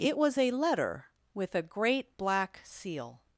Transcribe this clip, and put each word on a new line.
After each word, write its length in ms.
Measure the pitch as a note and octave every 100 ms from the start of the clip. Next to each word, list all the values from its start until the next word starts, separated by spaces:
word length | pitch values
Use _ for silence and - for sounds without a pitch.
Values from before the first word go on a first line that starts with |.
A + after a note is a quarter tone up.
It 140 | C4+
was 240 | D4 D4 C4+
a 140 | B3+
letter 540 | B3+ E4 A#3 A2 C3+ - _ _
with 220 | G3+ F#3 F3+
a 60 |
great 540 | E3 G#3 A3+ C4 - -
black 440 | F#3+ F#3+ F#3+ -
seal. 600 | - - G3 D3+ A#2+ B2 _